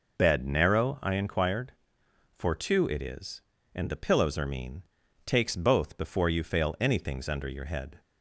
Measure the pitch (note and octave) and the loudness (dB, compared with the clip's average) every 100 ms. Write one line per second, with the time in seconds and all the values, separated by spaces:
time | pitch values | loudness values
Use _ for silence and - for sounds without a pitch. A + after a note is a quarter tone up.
0 | _ - F2+ C#2+ C2 C#2+ F2+ G#2+ B2+ C#3 | _ 2 4 4 0 2 4 4 0 -2
1 | G2 F#2+ G2+ - F2+ G#2 B2+ _ _ _ | -2 -2 -2 0 0 -2 -6 _ _ _
2 | _ _ _ _ F2+ D#2 - G3 E3 D2 | _ _ _ _ -2 0 0 0 2 -2
3 | C2 C2 - - _ _ _ F#2 D#2 - | -6 -10 -12 -16 _ _ _ -6 -4 -4
4 | - E3 D#2+ D#2 C#2 C2+ B1 D2 - _ | 2 4 4 0 -4 -6 -8 -12 -16 _
5 | _ _ - B2 A2+ - F2 B2 D2 - | _ _ 0 0 0 0 2 2 0 -6
6 | E2+ F#2+ F2 E2 D#2+ E2+ D#2 - C3 A2+ | -4 0 2 2 0 0 0 0 0 0
7 | - C2+ C2 C#2+ C2+ C2+ C2+ D#2 C2+ - | -2 -6 -4 -6 -6 -8 -6 -6 -8 -16
8 | _ _ | _ _